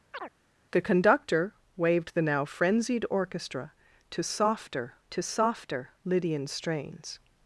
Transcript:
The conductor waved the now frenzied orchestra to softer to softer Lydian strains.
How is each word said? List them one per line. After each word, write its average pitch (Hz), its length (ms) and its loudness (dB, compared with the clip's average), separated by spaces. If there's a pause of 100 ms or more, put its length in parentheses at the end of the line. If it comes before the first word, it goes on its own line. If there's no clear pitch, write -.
(720)
The 180 100 4
conductor 185 720 4 (200)
waved 170 380 2
the 170 80 2
now 147 240 2
frenzied 220 680 2
orchestra 180 640 -4 (380)
to - 120 -4
softer 185 760 -2 (140)
to - 120 -4
softer 220 720 -2 (120)
Lydian 170 440 0
strains. - 720 -8 (260)